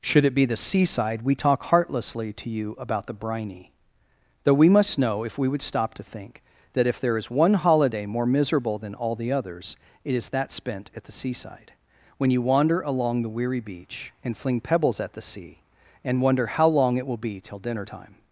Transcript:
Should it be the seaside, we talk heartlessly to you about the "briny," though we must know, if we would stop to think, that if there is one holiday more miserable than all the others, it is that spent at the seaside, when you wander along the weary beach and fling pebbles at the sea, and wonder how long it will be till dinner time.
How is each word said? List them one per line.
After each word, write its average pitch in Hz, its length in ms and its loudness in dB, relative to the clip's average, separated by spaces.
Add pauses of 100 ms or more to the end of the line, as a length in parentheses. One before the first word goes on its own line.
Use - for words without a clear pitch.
Should 143 240 4
it 131 100 2
be 135 100 4
the 120 120 -2
seaside, 117 640 0
we 135 140 0
talk 139 280 2
heartlessly 117 680 0
to - 160 -10
you 107 300 -4
about 110 280 -4
the 110 80 -8
"briny," 107 560 -8 (720)
though 139 100 6
we 156 160 8
must 202 280 6
know, 113 260 0
if 117 140 -8
we 139 80 0
would 135 140 0
stop - 340 -2
to - 100 -14
think, - 380 -14 (300)
that 123 140 2
if 123 120 0
there 117 200 0
is 107 120 -8
one 156 240 4
holiday 147 520 2
more 113 180 -4
miserable 127 540 2
than 101 160 -10
all 117 200 -4
the 117 160 -4
others, 95 460 -6 (300)
it 139 80 -2
is 120 160 -2
that 135 220 -4
spent 104 440 -8
at - 80 -12
the - 80 -16
seaside, - 600 -8 (420)
when 131 140 2
you 127 100 4
wander 147 400 4
along 123 420 -2
the 113 60 -4
weary 123 320 -4
beach 92 540 -14 (100)
and 120 140 -4
fling 127 240 -2
pebbles 156 380 2
at 98 120 -6
the 110 100 -12
sea, 85 380 -12 (420)
and 127 200 0
wonder 131 240 2
how 160 220 2
long 131 280 4
it 127 100 -4
will 123 120 -4
be 110 200 -6
till 101 200 -14
dinner 107 260 -6
time. 95 360 -14 (140)